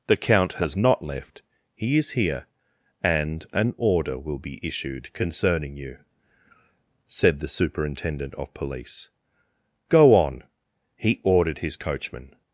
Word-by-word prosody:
"The - - +5
count 90 0 +3
has 80 -4 -2
not 125 +6 +3
left, 70 -3 -10 0.3
he 130 +7 0
is 155 -1 +2
here, 90 - -1 0.6
and 80 -2 0
an 110 +4 +1
order 85 - 0
will 70 +1 -7
be 65 0 -11
issued 65 -2 -6
concerning 80 -4 -1
you," 65 -3 -11 1.1
said 70 - +3
the - - -6
superintendent 75 -2 -3
of - - -10
police. 70 -3 -9 0.8
"Go 155 -4 +9
on!" 70 -9 +2 0.5
he - - 0
ordered 85 -5 +3
his - - -4
coachman. 65 +3 -7
75 Hz, 130 wpm, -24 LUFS, 70-90 Hz, 1.1 s, Go